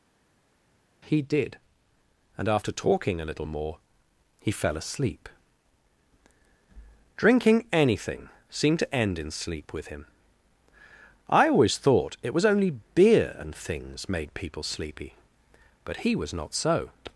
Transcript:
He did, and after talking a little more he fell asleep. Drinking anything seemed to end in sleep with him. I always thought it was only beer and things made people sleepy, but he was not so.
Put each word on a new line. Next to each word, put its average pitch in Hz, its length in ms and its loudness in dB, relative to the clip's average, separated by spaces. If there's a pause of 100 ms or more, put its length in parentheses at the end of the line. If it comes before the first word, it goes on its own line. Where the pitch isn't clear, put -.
(1040)
He 156 180 0
did, 139 360 -2 (800)
and 101 100 -2
after 107 240 0
talking - 480 0
a 80 60 -8
little 78 200 -8
more 78 340 -8 (600)
he 110 120 -2
fell 80 240 -2
asleep. - 520 -6 (1900)
Drinking 226 560 4
anything 110 580 0 (200)
seemed 156 300 0
to - 160 -2
end 101 240 0
in 78 100 -8
sleep - 440 -10
with 78 140 -10
him. 71 180 -14 (1200)
I 254 200 6
always 151 280 4
thought 104 440 2
it 120 120 -6
was 175 120 2
only 196 320 2 (160)
beer 175 440 6
and 78 160 -12
things 67 560 -10
made 80 240 -6
people 78 300 -10
sleepy, - 500 -10 (720)
but - 140 -8
he 233 180 0
was 82 180 -4
not 78 200 -8
so. 151 360 -2 (260)